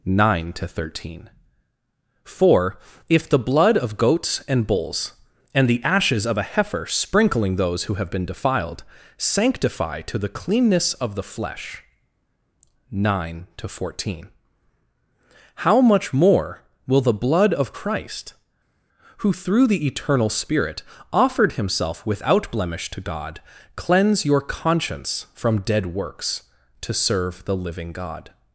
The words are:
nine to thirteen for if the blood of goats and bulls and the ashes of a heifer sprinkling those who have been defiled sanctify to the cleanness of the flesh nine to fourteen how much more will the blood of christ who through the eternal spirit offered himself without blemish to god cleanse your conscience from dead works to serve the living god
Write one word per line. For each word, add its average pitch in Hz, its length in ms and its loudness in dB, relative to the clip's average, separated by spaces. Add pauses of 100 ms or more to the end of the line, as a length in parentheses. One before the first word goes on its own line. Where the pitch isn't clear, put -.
nine 95 500 2
to - 140 -6
thirteen - 600 -10 (920)
for 101 560 4 (280)
if 160 220 2
the 143 80 6
blood 147 400 4
of 107 200 -2
goats - 500 0
and 127 180 2
bulls 87 480 -2 (400)
and 135 140 4
the 120 160 2
ashes 139 420 0
of 110 140 0
a 98 40 -2
heifer 90 440 -2
sprinkling 117 720 2
those 87 260 0
who 107 120 -2
have 92 140 -4
been 92 160 -2
defiled 90 580 -4 (340)
sanctify 85 840 -2
to - 160 -8
the 101 120 -4
cleanness 208 680 0
of 113 180 -6
the 98 80 -4
flesh - 600 -10 (1040)
nine 92 560 -2 (120)
to - 100 -10
fourteen 85 600 -8 (1300)
how 196 240 4
much 220 320 4
more 131 520 4 (240)
will 131 140 6
the 120 120 4
blood 156 400 2
of 139 200 -2
christ - 640 -8 (840)
who 202 140 2
through 226 360 2
the 170 180 0
eternal 123 440 0
spirit 92 520 -2 (300)
offered 214 400 2
himself 90 520 -4
without 135 460 0
blemish 87 400 -6
to - 100 -10
god 80 400 -10 (360)
cleanse 196 500 2
your 143 140 4
conscience - 960 -4
from 110 260 0
dead 104 260 0
works 87 580 -8 (360)
to - 120 -8
serve 90 520 -2
the 98 120 -2
living 85 360 -8
god 82 400 -12 (220)